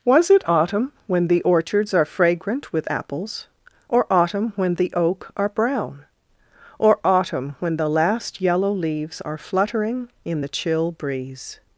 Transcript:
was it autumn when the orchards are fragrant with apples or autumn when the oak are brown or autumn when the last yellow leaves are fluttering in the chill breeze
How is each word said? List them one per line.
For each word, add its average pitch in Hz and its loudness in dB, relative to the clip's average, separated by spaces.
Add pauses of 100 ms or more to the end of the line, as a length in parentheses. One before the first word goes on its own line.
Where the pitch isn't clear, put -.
was 302 4
it 392 6
autumn 175 0 (120)
when 175 0
the 175 2
orchards 185 2
are 170 4
fragrant 180 0
with 160 -2
apples - -6 (400)
or 240 2
autumn 196 2
when 180 0
the 180 -2
oak 175 -2
are 202 -2
brown 202 -2 (760)
or - 4
autumn 170 0
when 165 -2
the 156 -2
last 170 -2
yellow 185 0
leaves 160 -4
are 151 -6
fluttering 220 -4 (160)
in 165 -4
the 139 -6
chill 165 -2
breeze 131 -10 (180)